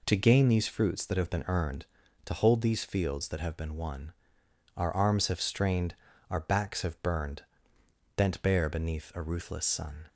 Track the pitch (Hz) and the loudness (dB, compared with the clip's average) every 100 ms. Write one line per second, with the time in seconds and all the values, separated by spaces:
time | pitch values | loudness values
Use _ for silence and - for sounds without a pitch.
0 | - 101 113 131 135 113 - - 104 82 | 0 4 6 6 6 4 2 0 0 0
1 | - 92 87 87 - 90 76 69 - _ | -2 -2 0 -2 0 0 0 -6 -12 _
2 | _ _ - - 110 117 113 110 - 98 | _ _ -10 2 4 4 2 -2 -4 -2
3 | 80 71 - 78 82 78 80 78 82 67 | -2 -4 -6 -4 -4 -4 -8 -6 -6 -8
4 | 76 - _ _ _ _ _ - 87 95 | -12 -16 _ _ _ _ _ -4 -2 2
5 | 104 104 - 90 - - 98 90 87 - | 2 2 0 -4 -4 0 0 2 -2 -6
6 | _ _ _ 90 - 98 101 - 87 - | _ _ _ -6 0 0 0 -4 -6 -2
7 | 87 82 73 71 _ _ _ _ _ _ | -2 -2 -4 -8 _ _ _ _ _ _
8 | _ - 98 - 98 92 78 80 82 80 | _ 0 0 2 2 2 2 0 -2 -4
9 | - 87 80 85 - 80 - - 78 73 | -6 -8 -4 -4 -4 -6 -4 -4 -6 -10
10 | 80 | -16